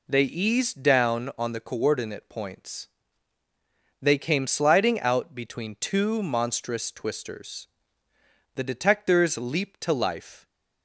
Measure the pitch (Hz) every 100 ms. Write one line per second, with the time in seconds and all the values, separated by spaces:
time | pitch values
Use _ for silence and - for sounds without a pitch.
0 | - 135 139 165 208 240 240 139 135 131
1 | 120 117 127 - 117 113 - 117 135 139
2 | 110 104 _ - 98 95 - - - _
3 | _ _ _ _ _ _ _ _ _ _
4 | 139 147 - 147 131 - 147 175 226 233
5 | 123 127 - 123 117 - 110 107 - 196
6 | 208 226 190 120 120 - - 117 - -
7 | 110 - - 92 - - - _ _ _
8 | _ _ _ _ _ - 127 123 190 208
9 | - 175 170 120 120 160 202 _ - 139
10 | 98 85 - - _ _ _ _